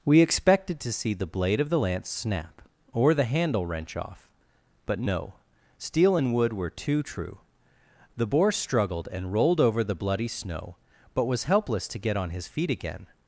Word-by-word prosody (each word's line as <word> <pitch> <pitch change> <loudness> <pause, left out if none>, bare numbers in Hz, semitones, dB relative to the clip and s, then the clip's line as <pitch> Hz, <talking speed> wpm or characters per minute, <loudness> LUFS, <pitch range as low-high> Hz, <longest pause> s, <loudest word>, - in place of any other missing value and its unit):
We 155 +1 +8
expected 185 +1 +4
to 120 - -5
see 110 0 -1
the 95 -1 -5
blade 95 +4 0
of 145 0 +1
the 170 - +3
lance 90 - -1
snap, 90 -8 -5 0.3
or 135 +7 +5
the 145 -3 +2
handle 130 - 0
wrench 80 -2 -7
off; - - -9 0.6
but - - -1
no, - - -3 0.4
steel 180 +3 +3
and 135 -8 +1
wood 120 -1 +2
were 90 -5 -4
too 150 - -2
true. - - -9 0.8
The 115 - 0
boar 170 - +3
struggled 100 - -1
and 95 +1 -6
rolled 160 +11 +3
over 115 -4 +4
the 100 -2 -3
bloody 100 +6 -2
snow, 95 -8 -8 0.4
but - - +1
was 125 -1 -1
helpless 160 - +1
to - - -7
get 105 +1 -1
on 95 -3 -2
his 90 0 -7
feet - - -3
again. - - -5
115 Hz, 185 wpm, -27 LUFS, 95-150 Hz, 0.8 s, We